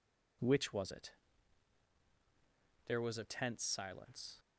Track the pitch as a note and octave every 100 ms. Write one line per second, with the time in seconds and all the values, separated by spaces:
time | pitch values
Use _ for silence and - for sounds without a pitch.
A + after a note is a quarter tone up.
0 | _ _ _ _ A#2+ C#3 - G#2 F#2 -
1 | - - _ _ _ - _ _ _ _
2 | _ _ _ _ _ _ _ _ - A#2+
3 | A#2 A2 G#2 - B2 A2 - - F#2+ F2+
4 | - - - - _